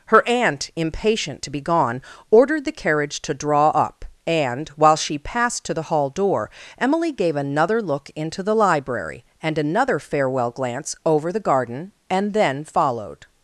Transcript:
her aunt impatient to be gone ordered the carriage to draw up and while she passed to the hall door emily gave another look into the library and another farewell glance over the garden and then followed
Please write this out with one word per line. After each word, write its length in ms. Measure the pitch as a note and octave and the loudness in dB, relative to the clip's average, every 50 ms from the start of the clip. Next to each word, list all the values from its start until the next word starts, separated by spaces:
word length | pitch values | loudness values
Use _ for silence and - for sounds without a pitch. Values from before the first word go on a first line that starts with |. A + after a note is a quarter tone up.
| _ | _
her 200 | - A3+ A3 - | 6 4 4 6
aunt 440 | A#3+ A#3+ B3 A#3 F3+ D#3 C#3 - - _ | 4 0 2 2 0 0 -2 -8 -8 _
impatient 680 | E3 D#3+ D#3+ - - - G#3+ A3+ G#3+ - D#3 C3 - | -4 -4 -4 -4 0 0 0 0 0 -4 -8 -10 -12
to 80 | - - | -12 -10
be 100 | C3 D3 | -10 -8
gone 420 | C#3 F3 E3+ E3 C#3+ A#2+ A#2 C3 - - - - - _ | -2 0 2 2 2 2 0 -6 -10 -14 -20 -20 0 _
ordered 340 | G#3+ A3+ C#4 C4 D#4 D#4 C4 | 6 6 6 6 2 -4 -4
the 80 | D#4 | -6
carriage 480 | D4+ - - F3+ D#3 D3+ D3 D3 - - | -10 -4 0 0 2 2 0 -2 -6 -10
to 120 | - - D3 | -6 -8 -6
draw 360 | C3 D3+ D3 D3 D3 D3 | -4 0 2 4 4 4
up 380 | D#3 - D3 B2+ G#2+ - _ - - - _ _ | 4 4 2 0 0 -2 _ -18 -18 -18 _ _
and 420 | D#3+ E3 D#3+ C#3+ B2 A#2+ C3 D#3 - | -2 0 0 0 -2 -2 -6 -8 -10
while 260 | - D3+ D#3 D#3 D#3 | 0 4 6 6 6
she 220 | D3+ - - D#3+ | 4 0 -6 -6
passed 480 | C#3+ _ - - A#3+ A#3+ A#3+ - - _ | -8 _ -6 -2 -2 -2 -2 -2 -6 _
to 80 | - E3 | -6 -6
the 100 | D#3+ D3+ | -6 -4
hall 260 | - F3 D3+ C#3+ C#3 | -2 0 0 0 -2
door 400 | C3+ F#3+ G3+ G3 D#3+ A#2 G#2 - - - - - - | -2 -2 0 0 0 0 -2 -6 -10 -20 -20 -20 -8
emily 340 | - A3+ C4 D4+ E4 E4+ E4 | -4 0 0 0 0 0 -4
gave 240 | C4+ - F#3 E3+ D3 | -2 0 -2 0 0
another 460 | C#3+ C#3 C#3 C#3 D3+ D#3+ F3+ A3 A#3 | -2 -2 -2 0 0 2 2 0 -2
look 280 | G#3+ E3+ C#3 C#3+ _ - _ | 0 -2 -4 -4 _ -12 _
into 280 | D3+ D#3 D#3+ - - F3+ | -8 -8 -6 -6 -6 -4
the 120 | G3+ A3 | 0 2
library 680 | A3+ G#3+ F#3+ E3+ D3 C3+ - B2 G#2+ E2+ D#2 C2+ - _ _ _ _ | 2 4 4 2 0 0 -4 -6 -6 -6 -8 -10 -12 _ _ _ _
and 160 | - D#3+ D#3 | -6 -4 -2
another 420 | D#3+ D3 D3 E3 A3 C#4 B3+ G3 D3 | -2 -2 0 0 0 0 0 0 -4
farewell 520 | - - - C#3+ C#3 B2+ C3 C3 A#2+ A#2+ | -4 -4 -2 0 0 0 0 0 -2 -2
glance 440 | - - C3 B2 A#2+ C3+ D3 - - _ _ | -2 -4 -6 -4 -4 -6 -8 -10 -14 _ _
over 260 | E3 D#3 D3+ D3+ E3+ | 2 2 2 0 -2
the 80 | F3+ A3 | -6 -4
garden 540 | G3 F#3+ D3+ C3 B2 A#2 A#2+ C3+ F3 G3 _ _ _ _ | 0 0 0 0 0 -2 -8 -10 -10 -14 _ _ _ _
and 240 | F#3 F#3+ G#3 G#3 G3 | -2 -2 -2 0 0
then 300 | G#3+ G3 D3+ C3 C#3 D3+ | 0 0 0 0 -4 -8
followed 640 | - - F#3 D#3+ C#3 A#2+ A2+ G#2 E2+ C#2+ _ - _ _ _ | -4 0 0 0 0 0 -4 -8 -10 -14 _ -20 _ _ _